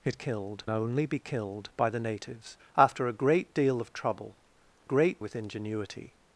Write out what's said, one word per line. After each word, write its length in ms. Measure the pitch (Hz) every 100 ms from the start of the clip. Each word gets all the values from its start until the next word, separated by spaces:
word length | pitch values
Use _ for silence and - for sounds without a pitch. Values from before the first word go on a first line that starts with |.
It 140 | -
killed 500 | - 143 110 98 104 -
only 360 | 110 113 127 151
be 140 | 147
killed 500 | - 127 101 101 98 -
by 120 | 117
the 100 | 117
natives 580 | 113 107 - 117 - - - -
after 320 | 135 - 123
a 60 |
great 400 | 107 127 175 -
deal 260 | - 139 123
of 140 | 113
trouble 420 | - 120 107 107 - _ _ _ _
great 400 | - 135 170 -
with 160 | 104 120
ingenuity. 800 | 107 107 107 110 98 - - _ _